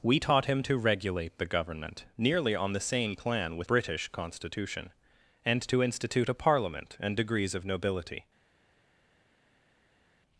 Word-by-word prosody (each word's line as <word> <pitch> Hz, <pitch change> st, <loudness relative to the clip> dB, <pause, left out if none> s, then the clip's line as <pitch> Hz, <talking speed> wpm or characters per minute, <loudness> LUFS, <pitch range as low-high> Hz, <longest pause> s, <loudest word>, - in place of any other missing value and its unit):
We 125 Hz, +6 st, +6 dB
taught 140 Hz, -4 st, +5 dB
him 135 Hz, -1 st, +1 dB
to 135 Hz, +1 st, +2 dB
regulate 100 Hz, -7 st, 0 dB
the -, -, -2 dB
government 80 Hz, -3 st, -4 dB
nearly 125 Hz, -1 st, +3 dB
on 100 Hz, -1 st, -1 dB
the 100 Hz, -, -1 dB
same 115 Hz, -2 st, 0 dB
plan 95 Hz, -6 st, -2 dB
with 85 Hz, +1 st, -7 dB
British 110 Hz, -7 st, +1 dB
constitution, 85 Hz, +4 st, -7 dB, 0.5 s
and 120 Hz, +1 st, +3 dB
to 125 Hz, -1 st, +4 dB
institute 125 Hz, 0 st, +1 dB
a 125 Hz, -, +2 dB
parliament 135 Hz, -, +1 dB
and 100 Hz, 0 st, -2 dB
degrees 110 Hz, -4 st, 0 dB
of 95 Hz, -1 st, -5 dB
nobility. 95 Hz, -1 st, -3 dB
110 Hz, 140 wpm, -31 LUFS, 95-125 Hz, 0.5 s, We